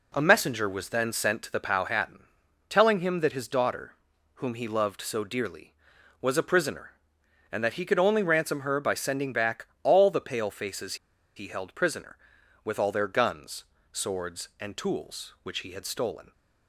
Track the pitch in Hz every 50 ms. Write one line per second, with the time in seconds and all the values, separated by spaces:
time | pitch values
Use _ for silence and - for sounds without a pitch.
0 | _ _ - 143 147 180 208 - - 151 120 110 110 101 95 98 90 - - 117
1 | 113 113 110 - - 107 107 110 - - - 107 - - 101 95 90 - 117 107
2 | 90 - - - - _ _ _ _ _ _ _ _ _ - 202 220 226 214 185
3 | 170 185 180 175 156 143 - 135 120 - - 131 123 123 - - 65 - _ _
4 | _ _ _ _ _ _ _ - 143 127 117 120 120 110 110 110 107 104 98 -
5 | - - - 110 107 95 120 127 117 95 82 80 78 - _ _ _ _ _ _
6 | _ - _ _ - 127 131 160 147 - 180 180 151 139 92 73 - - _ _
7 | _ _ _ _ _ _ _ _ _ _ - 104 113 117 - - 180 - 196 175
8 | 180 202 214 220 202 165 160 160 156 - 156 143 135 143 139 143 147 113 98 -
9 | - 143 135 135 143 135 117 120 113 113 113 - - _ _ _ _ 135 165 190
10 | 196 196 165 143 - - 135 117 107 101 - - 107 101 95 - 101 95 - -
11 | _ _ _ _ _ _ _ - 101 92 - 98 95 92 _ - 180 165 123 104
12 | - - - _ - - _ _ _ _ _ _ _ 107 107 - 104 101 101 107
13 | 104 98 - 127 120 104 82 76 69 - - - - _ _ _ _ _ _ -
14 | - 107 95 92 87 87 85 85 - - _ _ 104 104 98 - - 196 165 87
15 | - - - - - - - _ _ 95 - - - 95 87 98 - - - -
16 | 127 104 82 - - - _ _ _ _ _ _ _